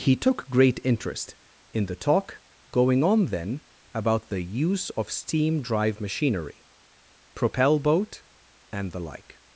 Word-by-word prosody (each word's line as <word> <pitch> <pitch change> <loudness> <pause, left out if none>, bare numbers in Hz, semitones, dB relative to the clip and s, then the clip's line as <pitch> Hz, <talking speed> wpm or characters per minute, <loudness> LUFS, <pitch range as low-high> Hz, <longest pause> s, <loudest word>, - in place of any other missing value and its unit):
He 130 - +5
took 255 - 0
great 130 0 +5
interest 120 -3 -2 0.4
in 110 -2 0
the 90 -1 -6
talk 150 - 0 0.3
going 130 +2 +4
on 205 +1 +4
then 105 - -4 0.3
about 110 -1 0
the 95 -3 -3
use 145 - -1
of 110 -1 -3
steam 155 0 0
drive 110 -3 -1
machinery, 100 - -2 0.7
propel 135 +4 +3
boat, 155 +8 0 0.5
and 100 -3 -5
the 90 - -6
like. 80 -5 -12
125 Hz, 140 wpm, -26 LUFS, 105-150 Hz, 0.7 s, He